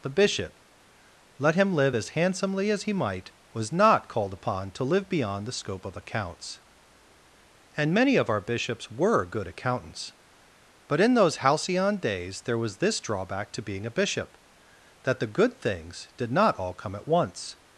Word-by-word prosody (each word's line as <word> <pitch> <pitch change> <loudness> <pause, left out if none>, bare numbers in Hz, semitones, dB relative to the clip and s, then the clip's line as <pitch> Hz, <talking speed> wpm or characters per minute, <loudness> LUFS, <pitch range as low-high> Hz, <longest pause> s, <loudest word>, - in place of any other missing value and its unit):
The 135 - -6
bishop, 200 +9 +2 0.8
let 155 +4 +3
him 195 -1 +4
live 135 -3 +3
as 115 -3 -2
handsomely 195 +4 0
as 205 -1 -1
he 210 0 -2
might, 100 - -3 0.2
was 110 +2 -6
not 215 +5 +6
called 100 -4 -3
upon 95 -1 -5
to 130 - -4
live 195 +8 +1
beyond 105 - -2
the 125 - -7
scope 95 -6 -7
of - - -10
accounts; - - -8 1.1
and 150 +2 +1
many 255 +4 +6
of - - +3
our 105 -2 +2
bishops 120 +4 -4
were - - +2
good - - -6
accountants. 125 -1 -6 0.7
But 145 +5 +2
in 240 +5 +6
those 185 - +4
halcyon 185 +9 +3
days, 95 - -4
there 120 -2 -1
was 115 -4 -4
this 215 +4 +1
drawback 100 -1 -5
to - - -7
being 105 -2 -8
a 115 - -6
bishop, 195 - -1 0.7
that 130 - 0
the 120 - -2
good 240 - +2
things 85 - -6
did - - -5
not - - +5
all 90 -1 -5
come 95 +2 -10
at 105 - -12
once. 155 - 0
130 Hz, 175 wpm, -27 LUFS, -, 1.1 s, not